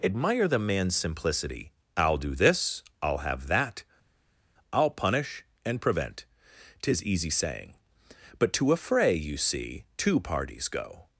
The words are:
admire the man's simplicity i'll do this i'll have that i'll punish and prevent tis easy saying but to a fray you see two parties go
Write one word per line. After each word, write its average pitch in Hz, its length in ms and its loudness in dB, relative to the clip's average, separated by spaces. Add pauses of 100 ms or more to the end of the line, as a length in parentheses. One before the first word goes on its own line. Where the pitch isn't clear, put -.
admire 180 440 2
the 143 100 2
man's 98 380 2
simplicity - 760 -4 (220)
i'll 78 220 4
do 71 160 -2
this 113 500 2 (200)
i'll 73 160 0
have 67 280 -4
that 113 360 -2 (880)
i'll 147 160 4
punish - 560 -2 (200)
and 117 160 -2
prevent 80 440 0 (560)
tis - 220 0
easy 87 260 0
saying 64 460 -4 (640)
but - 160 4
to 143 180 4
a 170 40 4
fray 196 380 2
you 76 220 -4
see 62 480 -4 (140)
two 190 200 2
parties 69 500 -4
go - 400 -10 (120)